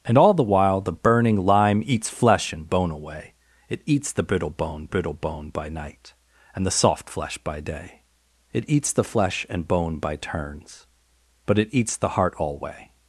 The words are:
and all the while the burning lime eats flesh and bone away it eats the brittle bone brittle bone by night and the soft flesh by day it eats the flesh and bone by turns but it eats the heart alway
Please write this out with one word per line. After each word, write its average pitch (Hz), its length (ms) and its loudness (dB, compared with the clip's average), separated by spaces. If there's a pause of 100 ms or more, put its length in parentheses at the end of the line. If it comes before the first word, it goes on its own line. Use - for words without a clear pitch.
and 120 140 4
all 190 160 8
the 160 100 2
while 98 380 4
the 98 100 -4
burning 113 540 4
lime 104 400 4
eats 117 240 -2
flesh - 440 2
and 80 160 -12
bone 90 220 0
away 76 420 -12 (360)
it - 160 -8
eats - 260 0
the 98 120 -2
brittle 82 260 -2
bone 78 380 -6
brittle 82 260 -4
bone 78 380 -8
by 76 180 -8
night 76 460 -14 (400)
and 95 100 -2
the 92 60 0
soft - 380 2
flesh - 300 -8
by 76 220 -8
day 78 420 -12 (500)
it 110 140 -4
eats 147 260 0
the 110 120 0
flesh 95 440 -2
and 85 180 -4
bone 82 320 0
by 76 180 -4
turns - 680 -10 (580)
but 104 140 2
it 107 120 0
eats 120 260 0
the 92 140 -2
heart 90 280 0
alway 73 520 -8 (180)